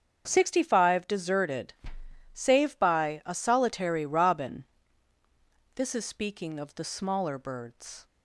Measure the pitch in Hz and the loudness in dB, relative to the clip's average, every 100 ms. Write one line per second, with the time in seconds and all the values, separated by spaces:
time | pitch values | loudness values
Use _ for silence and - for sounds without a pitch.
0 | _ _ - 370 370 349 - 202 175 180 | _ _ 0 2 4 0 4 4 6 4
1 | - 202 175 196 175 131 - _ - - | 0 -6 0 0 0 -2 -8 _ -14 -12
2 | - - - - - 262 294 - 185 160 | -14 -18 -20 -4 4 4 4 2 2 2
3 | 156 151 - 175 - 254 240 - 180 165 | 0 -4 -8 -4 2 2 2 -2 -2 -2
4 | 147 156 180 156 131 - - _ _ _ | 0 2 4 2 -4 -10 -16 _ _ _
5 | _ _ _ _ _ _ _ - 262 233 | _ _ _ _ _ _ _ -6 -4 -4
6 | 202 - 208 202 165 156 143 - 160 - | -6 -6 -8 -6 -10 -8 -10 -10 -10 -6
7 | 190 196 175 135 135 127 120 _ - - | -2 -2 -2 -4 -8 -8 -10 _ -18 -18
8 | _ _ | _ _